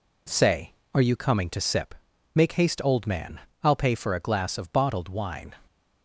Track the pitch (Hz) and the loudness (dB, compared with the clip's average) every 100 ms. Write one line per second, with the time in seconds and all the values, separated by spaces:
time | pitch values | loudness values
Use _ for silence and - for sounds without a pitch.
0 | _ _ - - 117 82 - _ _ 135 | _ _ -6 2 2 2 -6 _ _ 2
1 | 123 120 - 107 87 104 - 92 - - | 2 2 0 0 0 -4 -2 -2 -4 -16
2 | _ _ _ 156 165 - 175 - 139 127 | _ _ _ 2 2 2 0 0 0 0
3 | 107 90 - 73 - _ 156 143 135 117 | 0 -4 -6 -14 -18 _ 2 2 2 0
4 | 110 90 - 104 92 - 87 135 139 101 | -2 -4 -2 -2 -2 -6 -2 0 0 -2
5 | 85 95 98 73 - - _ _ _ _ | -6 -6 -6 -8 -12 -18 _ _ _ _